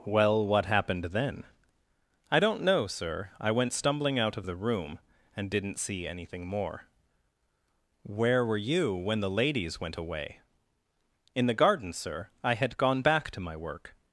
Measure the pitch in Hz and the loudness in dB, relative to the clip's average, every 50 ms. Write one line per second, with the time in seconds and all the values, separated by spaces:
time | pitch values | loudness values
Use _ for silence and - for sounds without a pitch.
0 | - 104 104 107 107 107 107 110 107 101 104 104 95 95 110 101 - - 92 90 | -4 2 4 6 6 6 6 4 4 4 4 4 4 4 2 2 2 2 -2 -2
1 | 82 85 85 107 139 135 - - - - _ _ _ _ _ _ _ _ _ _ | -2 -2 0 0 0 0 -4 -8 -14 -16 _ _ _ _ _ _ _ _ _ _
2 | _ _ _ _ _ _ 143 156 190 220 208 - 156 185 196 160 110 92 - - | _ _ _ _ _ _ 4 4 4 4 2 2 2 4 4 4 2 -2 -4 -4
3 | 90 82 80 85 90 - - - 110 107 110 120 123 120 - - - 143 143 147 | -4 -4 -2 -4 -6 -10 -10 -2 0 2 4 4 2 2 -2 0 0 0 0 2
4 | 147 143 139 127 113 107 - 113 92 92 87 87 101 117 117 98 80 73 78 - | 0 2 2 2 2 2 0 -4 -6 -6 -6 -2 -2 0 0 0 -2 -6 -10 -12
5 | _ _ _ _ _ _ _ 107 101 98 104 104 95 98 92 - - - 101 90 | _ _ _ _ _ _ _ -6 -4 -2 -2 -2 -2 -2 -6 -6 -6 -6 -6 -6
6 | 87 78 87 90 85 - - 90 87 90 98 104 98 80 - - - _ _ _ | -6 -6 -8 -10 -10 -10 -10 -8 -6 -4 -2 -2 -2 -4 -6 -10 -14 _ _ _
7 | _ _ _ _ _ _ _ _ _ _ _ _ _ _ _ _ _ _ _ _ | _ _ _ _ _ _ _ _ _ _ _ _ _ _ _ _ _ _ _ _
8 | _ - 101 104 117 120 127 127 120 113 110 104 104 120 156 185 170 117 95 90 | _ -10 -4 0 2 2 2 2 2 0 -2 -2 -2 -2 -2 0 0 0 -2 -2
9 | 90 101 113 110 101 98 95 107 123 147 151 120 87 82 - - 87 82 - - | -2 -2 -2 0 0 0 0 2 0 2 0 -2 -4 -4 -6 -6 -8 -8 -6 -8
10 | 82 82 82 76 73 - - - _ _ _ _ _ _ _ _ _ _ _ _ | -8 -6 -6 -6 -8 -10 -12 -20 _ _ _ _ _ _ _ _ _ _ _ _
11 | _ _ _ _ _ _ _ 131 123 123 117 110 151 190 208 151 110 90 85 - | _ _ _ _ _ _ _ 0 0 0 4 4 4 4 4 2 -4 -10 -10 -8
12 | - 90 76 80 101 - _ _ - 123 120 104 135 123 - - 135 131 131 131 | -8 -6 -6 -8 -10 -12 _ _ -2 -2 0 0 -2 -4 0 2 2 2 2 2
13 | 127 151 156 156 - - - - 92 82 80 78 82 80 73 76 _ - - _ | 2 2 2 2 -2 -4 -10 -8 -8 -8 -8 -8 -8 -8 -10 -10 _ -20 -20 _
14 | _ _ | _ _